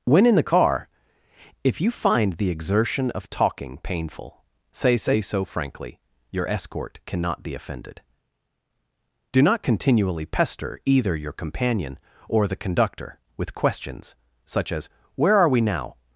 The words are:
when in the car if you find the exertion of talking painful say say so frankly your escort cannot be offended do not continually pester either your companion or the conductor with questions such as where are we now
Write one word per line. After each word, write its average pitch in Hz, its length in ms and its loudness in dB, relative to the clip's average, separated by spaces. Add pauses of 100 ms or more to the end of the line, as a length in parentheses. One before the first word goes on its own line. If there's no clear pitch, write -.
when 170 200 6
in 240 80 6
the 160 180 2
car 82 380 2 (720)
if - 200 0
you 214 80 2
find 110 480 0
the 98 120 0
exertion 101 600 0
of - 180 -8
talking 67 540 -4
painful 82 560 -6 (340)
say 123 240 2
say 120 240 0
so 101 240 -2
frankly 69 560 -8 (300)
your 90 180 -2
escort - 580 -6
cannot 87 380 -4
be 73 100 -8
offended 62 460 -12 (1300)
do 131 80 6
not 202 240 2
continually 98 640 2
pester - 580 -2
either 120 300 2
your 73 180 -6
companion 82 640 -4 (320)
or 107 180 2
the 92 160 -6
conductor - 560 -2 (200)
with - 160 -4
questions - 600 -4 (300)
such - 260 -2
as 78 200 -4 (240)
where 175 200 4
are 185 140 6
we 127 120 4
now 87 360 -2 (180)